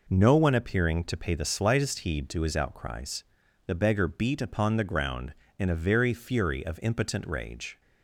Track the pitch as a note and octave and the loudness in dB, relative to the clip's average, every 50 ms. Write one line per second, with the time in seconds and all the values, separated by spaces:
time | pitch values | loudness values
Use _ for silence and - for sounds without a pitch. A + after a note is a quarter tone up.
0 | _ - F#2+ F#2 G2+ A#2 C#3+ D#3+ D#3+ D3 C3 A#2+ - - - F#2+ E2+ E2 D#2+ E2+ | _ 2 4 6 8 8 8 8 6 4 4 2 0 0 0 2 2 2 2 0
1 | E2 - - D#2+ - - E2+ D2+ D#2 - - - G2 G#2 B2+ C#3 C#3+ C3 - - | -2 -4 -6 -6 -4 -4 -2 -2 -2 -4 -2 0 2 2 2 2 0 -2 -6 -6
2 | - F2 D#2 D2 C#2 - - E2+ D#2+ D#2 D#2 D#2+ C#2 - - - - - A1+ A1+ | -4 -4 -2 -2 -4 -4 -4 -2 -2 0 0 -2 -2 -4 -6 -10 -10 -10 -10 -10
3 | C2 - - - _ _ _ _ _ _ _ _ _ - F#2 E2+ G2+ G#2+ A2 G2+ | -10 -10 -10 -12 _ _ _ _ _ _ _ _ _ -6 -2 0 2 2 2 2
4 | F#2 D#2 - - A2 B2 D3 - B2+ - - - G#2 G#2+ A2 A2 G#2+ F2 F#2+ D#2 | 0 -2 0 -2 -2 -2 -2 -4 -6 -6 -2 0 0 2 2 0 -2 0 -2 -2
5 | C#2 C2+ B1+ B1 B1 - - - _ _ _ - G2+ F#2 E2+ D#2+ D#2+ F#2+ G#2+ A#2 | -2 -2 -4 -6 -8 -10 -12 -16 _ _ _ -2 0 0 0 0 2 2 2 4
6 | B2 B2 A2+ A#2+ - - B2+ A#2 G2 D#2 C2+ C2+ - - D#2+ - - A2+ A2+ - | 2 0 -2 -4 -6 -4 -2 0 0 0 -2 -2 -6 -8 -8 -2 -2 -2 0 0
7 | A2 - - G#2+ - - E2 B1 A1+ A1 A1+ A#1 - - - _ _ _ _ _ | -2 -2 -4 -6 -4 -4 -6 -6 -6 -8 -10 -12 -12 -14 -14 _ _ _ _ _